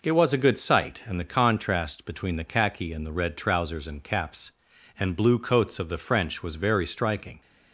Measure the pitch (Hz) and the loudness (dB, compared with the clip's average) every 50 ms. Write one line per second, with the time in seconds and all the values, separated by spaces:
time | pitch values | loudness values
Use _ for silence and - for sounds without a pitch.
0 | - 160 160 165 170 143 135 131 127 135 107 - - - 151 107 - 85 - - | 0 2 4 4 4 4 4 4 4 4 4 4 2 4 4 4 4 0 -10 -14
1 | - 110 95 87 85 - - 131 123 117 110 101 - - 95 87 80 78 - - | -10 -6 -4 -4 -4 -2 0 4 4 4 4 2 0 0 0 0 -2 -4 -8 -10
2 | _ - 80 - - 92 85 80 80 - - 120 107 101 - - 92 82 82 80 | _ -12 -10 -6 -4 -4 -4 -4 -6 -2 0 2 2 2 0 -6 -8 -6 -6 -6
3 | 78 78 78 90 87 85 80 - - 107 92 87 85 76 82 78 76 80 73 73 | -8 -6 -2 -2 -2 -2 -4 -4 0 0 0 0 0 -2 -6 -8 -8 -10 -12 -12
4 | - - 110 98 80 73 - - - - _ _ _ _ _ _ - - _ - | -6 -4 -4 -4 -4 -6 -10 -16 -18 -18 _ _ _ _ _ _ -20 -20 _ -4
5 | 101 92 87 80 107 120 120 113 117 - 123 120 104 - - - 90 82 82 78 | -2 -2 0 2 4 4 4 2 2 2 2 2 2 2 -2 -8 -6 -6 -6 -8
6 | - - 127 104 87 78 - - - 85 76 78 90 104 110 98 85 - - - | -2 0 0 0 0 -2 -6 -8 -8 -10 -6 -2 0 0 0 0 0 -4 -4 -2
7 | 123 110 107 98 - 90 82 82 _ _ _ _ _ _ | -2 -2 -2 -4 -8 -14 -18 -20 _ _ _ _ _ _